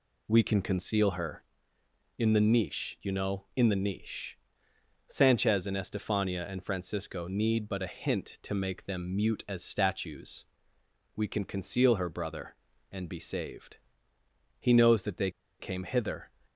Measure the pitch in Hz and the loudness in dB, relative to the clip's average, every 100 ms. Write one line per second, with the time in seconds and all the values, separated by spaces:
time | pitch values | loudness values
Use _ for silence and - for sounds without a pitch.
0 | _ _ - 113 107 104 - 92 - 110 | _ _ 4 4 6 2 2 -2 0 2
1 | 101 87 82 - _ _ _ _ _ _ | 2 0 -6 -8 _ _ _ _ _ _
2 | _ - 110 107 107 117 92 - - - | _ 0 2 4 4 4 2 -4 -10 -8
3 | 98 95 95 98 _ - 117 98 101 87 | -4 -2 -2 -4 _ 2 2 4 0 -4
4 | - - - - _ _ _ _ _ _ | -10 -12 -12 -14 _ _ _ _ _ _
5 | _ - 135 120 120 101 92 98 92 101 | _ 2 4 6 4 2 0 -4 -4 -8
6 | - 101 95 90 85 95 - 95 - 101 | -2 0 0 -2 -4 -8 -4 -6 -4 -6
7 | - 92 87 98 110 113 104 98 92 - | -4 -8 -4 0 0 0 -2 -6 -6 -6
8 | 147 110 - - - 101 95 92 - 92 | -2 -2 -4 -18 -6 -2 -2 -6 -6 -6
9 | 90 95 110 110 - 92 - - 95 - | -2 0 0 0 -6 -8 -6 0 0 0
10 | 82 71 - - - _ _ _ _ _ | -10 -10 -12 -14 -14 _ _ _ _ _
11 | _ - 107 110 98 98 - 120 127 101 | _ -4 -2 -2 -4 -6 -2 4 4 4
12 | 90 80 80 76 69 _ _ _ _ 98 | 0 -2 -4 -6 -10 _ _ _ _ -8
13 | 87 85 - 92 78 58 - - _ _ | -6 -6 -6 -4 -6 -10 -16 -20 _ _
14 | _ _ _ _ _ _ 123 120 117 113 | _ _ _ _ _ _ 4 6 8 6
15 | - 92 95 - _ _ - 92 90 127 | 0 -2 -4 -4 _ _ -8 -6 -2 -2
16 | 98 85 - _ _ | -2 -8 -12 _ _